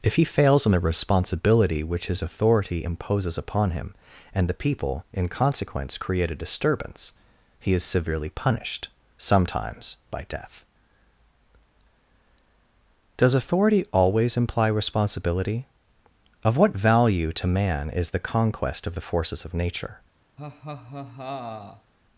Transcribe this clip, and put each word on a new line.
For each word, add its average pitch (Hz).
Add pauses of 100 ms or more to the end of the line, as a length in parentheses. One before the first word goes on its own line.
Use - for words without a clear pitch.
If -
he 165
fails 143
in 107
the 90
responsibility 90
which 85
his 92
authority 98
imposes 90
upon 101
him, - (380)
and 92
the 87
people 71 (100)
in 90
consequence 95
create 90
a 76
disturbance, - (460)
he 95
is 90
severely 80
punished, - (300)
sometimes - (140)
by -
death. - (2500)
Does 127
authority 196
always 101
imply 117
responsibility? 104 (760)
Of 110
what 180
value 104
to -
man 90
is 87
the -
conquest -
of 85
the 87
forces -
of 80
nature? - (2250)